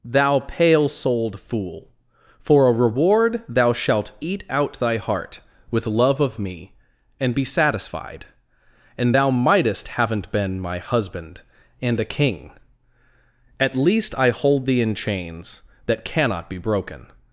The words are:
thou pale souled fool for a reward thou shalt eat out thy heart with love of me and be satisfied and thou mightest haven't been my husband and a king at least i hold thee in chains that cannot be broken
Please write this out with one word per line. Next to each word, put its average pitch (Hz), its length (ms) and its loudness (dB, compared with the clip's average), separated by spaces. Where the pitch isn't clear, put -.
thou 139 360 2
pale 156 500 4
souled 113 500 -2
fool 92 520 -6
for 139 280 6
a 120 60 6
reward 185 760 2
thou 120 260 2
shalt 110 460 0
eat 185 300 -6
out 139 300 -2
thy 117 180 0
heart - 440 -6
with 113 160 -2
love 123 340 2
of 135 200 -2
me 90 360 -10
and 123 160 -2
be 135 100 0
satisfied - 800 -4
and 120 180 2
thou 135 180 4
mightest 127 580 2
haven't 110 420 -2
been 95 300 -2
my 90 180 -6
husband 90 600 -6
and 120 180 0
a 110 60 -2
king 101 480 -4
at 135 180 0
least 202 400 0
i 127 140 4
hold 139 340 0
thee 127 160 2
in 110 140 0
chains 87 680 -8
that 117 180 -2
cannot 110 440 -2
be 92 100 -8
broken 87 480 -4